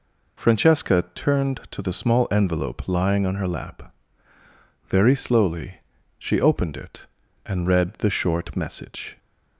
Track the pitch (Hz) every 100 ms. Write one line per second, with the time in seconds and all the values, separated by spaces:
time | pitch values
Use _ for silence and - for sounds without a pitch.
0 | _ _ _ _ - 110 160 160 - 92
1 | - - - 143 139 131 - - 95 -
2 | 120 120 - 104 95 80 67 - - 90
3 | 95 101 95 98 92 78 - - - _
4 | _ _ _ _ _ _ _ _ _ 95
5 | 110 135 - 120 95 82 71 - _ _
6 | _ _ - 107 151 151 82 73 - -
7 | - _ _ _ - 92 90 90 90 -
8 | 104 - 92 85 - - 78 - - -
9 | - - _ _ _